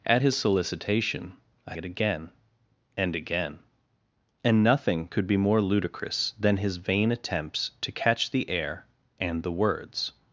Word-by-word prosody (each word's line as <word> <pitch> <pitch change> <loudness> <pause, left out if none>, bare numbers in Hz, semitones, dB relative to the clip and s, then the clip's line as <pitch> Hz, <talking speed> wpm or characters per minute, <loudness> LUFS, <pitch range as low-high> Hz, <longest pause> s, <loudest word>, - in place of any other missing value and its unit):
At 120 +3 +5
his 135 -1 +3
solicitation 105 0 0 0.3
I - - -9
it - - -9
again 90 -3 -2 0.7
and 95 -3 0
again, 80 - -3 0.8
and 110 -3 +5
nothing 110 - +3
could 95 +1 -2
be 100 - +3
more 105 +3 +4
ludicrous 100 -3 -1
than 105 -1 +3
his 95 -2 -2
vain 100 +5 +2
attempts 85 -10 -3
to - - -2
catch 115 0 +2
the 130 - -1
air - - -3 0.3
and 85 -3 -2
the 90 -1 -3
words. 105 +4 -1
100 Hz, 145 wpm, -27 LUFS, 90-110 Hz, 0.8 s, At